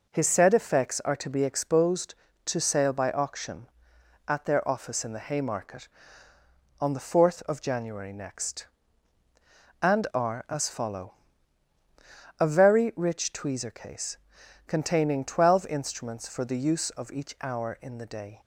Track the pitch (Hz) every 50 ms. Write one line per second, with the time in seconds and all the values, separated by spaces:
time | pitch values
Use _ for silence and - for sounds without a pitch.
0 | _ _ - 165 151 - - - 175 190 220 220 - - - 139 123 - - -
1 | - - 143 - - 143 135 139 139 135 - - - _ 160 160 170 175 180 175
2 | - - - _ _ _ _ _ _ - - 175 - - - 147 139 139 131 135
3 | 131 131 - 143 143 135 - - - - 92 87 117 _ _ _ _ _ _ _
4 | _ _ _ _ _ - 147 143 _ - 147 143 - - 135 120 - - 117 -
5 | - 117 110 107 - - 147 143 139 123 107 95 - - - - - _ _ -
6 | - - - - - - _ _ _ _ _ _ _ _ _ _ 143 143 143 131
7 | - - - 170 170 175 175 - - - 156 139 - 143 127 120 113 113 107 101
8 | 98 98 98 101 98 92 _ - - - - - - _ _ _ _ _ _ _
9 | _ _ _ _ _ _ _ _ _ _ _ _ _ _ _ _ - 180 202 220
10 | 208 - - 127 120 113 110 127 - - 156 151 - - - - 120 107 101 95
11 | 92 104 _ _ _ _ _ _ _ _ _ _ _ _ _ _ _ _ _ _
12 | _ - - - - - _ _ 165 156 151 170 190 202 214 226 233 226 - -
13 | 175 175 165 - - - - - - 147 131 123 120 110 _ - - 101 - -
14 | - - - _ _ _ _ - - - - - _ - - 160 151 - 175 160
15 | 156 151 143 135 131 - - - 170 170 180 190 185 - 156 143 131 - - -
16 | 127 117 117 117 - - - - 127 120 131 123 131 151 165 160 - - - -
17 | 127 - - 139 143 - - _ - 135 123 117 117 113 113 _ - 135 120 117
18 | 117 104 - 107 101 101 104 - _